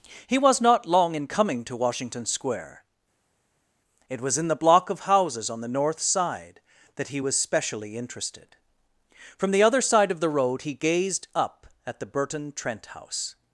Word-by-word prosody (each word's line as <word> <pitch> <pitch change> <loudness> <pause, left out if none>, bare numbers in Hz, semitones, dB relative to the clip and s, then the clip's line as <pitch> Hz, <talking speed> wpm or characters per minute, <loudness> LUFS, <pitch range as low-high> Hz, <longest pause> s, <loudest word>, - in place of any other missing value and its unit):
He 255 - +2
was 265 -2 +5
not 235 -5 +5
long 170 -1 +3
in 145 -2 -5
coming 205 - 0
to 125 - -9
Washington 120 0 -4
Square. - - -4 1.3
It 130 -2 -8
was 135 +2 +1
in 165 +1 -2
the 155 - +1
block 175 +4 +6
of 190 - -5
houses 170 - +2
on 115 0 -8
the 120 +2 -7
north 150 +3 -1
side 160 - -1 0.4
that - - -6
he 140 +1 -6
was 135 -1 +1
specially 105 -8 -2
interested. 120 +1 -9 0.8
From 190 - -1
the 195 +1 +4
other 230 +5 +6
side 220 -4 +4
of 185 -4 -4
the 170 - +1
road 130 -4 -1
he 150 -2 -6
gazed 170 +6 -1
up - - -3 0.2
at - - -10
the - - -8
Burton 140 +6 -5
Trent - - -7
house. - - -7
155 Hz, 175 wpm, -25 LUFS, 125-190 Hz, 1.3 s, block